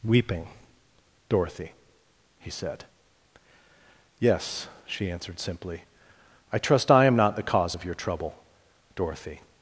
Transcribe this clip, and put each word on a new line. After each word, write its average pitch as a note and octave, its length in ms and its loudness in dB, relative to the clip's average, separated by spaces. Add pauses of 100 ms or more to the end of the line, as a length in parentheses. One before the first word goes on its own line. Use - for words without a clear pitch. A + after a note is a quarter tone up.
'Weeping, A2 460 2 (800)
Dorothy?' F2+ 440 -2 (680)
he - 100 -16
said. - 360 -10 (1300)
'Yes,' - 480 0 (180)
she G2 260 -6
answered F2 280 -10
simply. E2+ 440 -10 (680)
'I - 80 -2
trust - 320 4
I C3 140 10
am C3 100 6
not G#2 200 4
the G#2+ 80 -6
cause F2 320 0
of F2 120 -10
your F2 100 -6
trouble, E2+ 440 -6 (580)
Dorothy?' D#2+ 460 -8 (200)